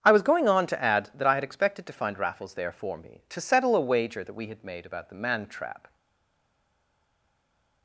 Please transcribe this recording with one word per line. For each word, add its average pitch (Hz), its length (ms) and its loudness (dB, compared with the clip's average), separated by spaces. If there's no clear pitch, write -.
I 208 80 8
was 208 120 6
going 302 260 4
on 190 160 4
to 139 180 -4
add 104 300 2
that 139 140 0
I 135 80 6
had 139 100 0
expected 190 420 -4
to 156 60 -14
find 104 260 -6
Raffles 95 360 -6
there 87 180 -6
for 95 240 -10
me, 80 320 -20
to - 140 -12
settle 254 340 2
a 170 60 4
wager 117 420 0
that 107 80 -12
we 107 140 -10
had 107 180 -16
made 87 220 -12
about 85 240 -12
the 95 60 -18
man 110 300 -4
trap. - 440 -14